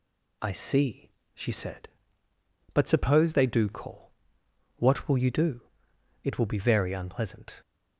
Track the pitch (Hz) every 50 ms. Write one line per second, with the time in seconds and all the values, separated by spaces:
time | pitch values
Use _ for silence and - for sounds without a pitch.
0 | _ _ _ _ _ _ _ _ - 104 95 - - - 139 139 143 127 - -
1 | - _ _ _ _ _ _ - - 120 107 - - 92 - - - - _ _
2 | _ _ _ _ _ _ _ _ _ _ _ _ _ - _ 147 139 - - 147
3 | - 127 143 156 165 165 160 147 131 120 - 120 107 101 - - - - - -
4 | - _ _ _ _ _ _ _ _ _ _ _ _ _ _ _ 120 127 139 -
5 | - - 139 127 127 127 - 147 165 170 120 120 _ _ _ _ _ _ _ _
6 | _ _ _ _ _ 143 - - 120 104 110 101 98 117 113 104 95 90 95 95
7 | 92 92 - - 113 95 - - - - - - _ _ _ _ _ _ _